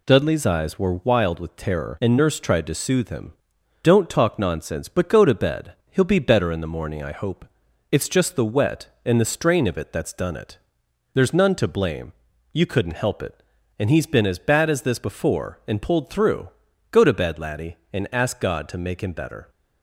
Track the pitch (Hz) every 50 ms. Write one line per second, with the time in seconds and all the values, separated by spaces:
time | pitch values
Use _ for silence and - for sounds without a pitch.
0 | _ - 135 135 143 156 160 151 - 107 87 80 78 78 - - 98 92 90 90
1 | _ 123 123 120 107 90 85 85 87 85 _ - - - 92 82 65 55 - -
2 | 123 117 120 131 151 156 - - - - 98 85 78 78 78 - - - 131 127
3 | 110 - 80 62 50 - - _ _ _ _ _ _ _ _ _ - 160 185 214
4 | 175 - - 151 120 107 - - 101 90 82 80 - - 85 73 71 - _ 180
5 | 170 - - 220 208 151 113 - 101 82 65 - - - - _ _ _ _ -
6 | 190 175 208 180 120 - 117 104 90 85 82 80 80 80 82 82 80 78 76 76
7 | 71 71 - - - 98 90 _ - - _ _ _ _ _ _ _ _ - 143
8 | - - - 185 165 - - - 117 107 113 143 127 - - - - _ _ _
9 | _ - 117 117 113 - - - - 170 175 180 135 92 82 80 71 _ - 82
10 | 80 - - - 95 90 78 57 50 - - _ _ _ _ _ _ _ _ _
11 | _ _ _ 131 131 - - 170 196 196 190 - - 90 - 101 98 87 73 65
12 | 62 78 - _ _ _ _ _ _ _ _ 147 175 - - 131 92 85 90 -
13 | - 107 90 - - - _ _ _ _ _ _ _ _ _ - 110 107 147 160
14 | 143 - - 120 104 95 90 87 _ - 147 151 160 156 151 127 - 131 117 -
15 | - 107 - - - 156 101 78 57 50 - _ _ - 110 104 - - 175 165
16 | 135 - - 196 220 185 82 - - 90 _ _ _ _ _ _ _ _ - 220
17 | - 151 107 95 95 85 80 - 80 78 76 76 82 82 82 _ _ _ - 98
18 | 98 - - 123 123 123 - _ - 95 85 78 76 - - 90 87 90 92 -
19 | - 92 82 - 69 - - 53 - _ _ _ _ _ _ _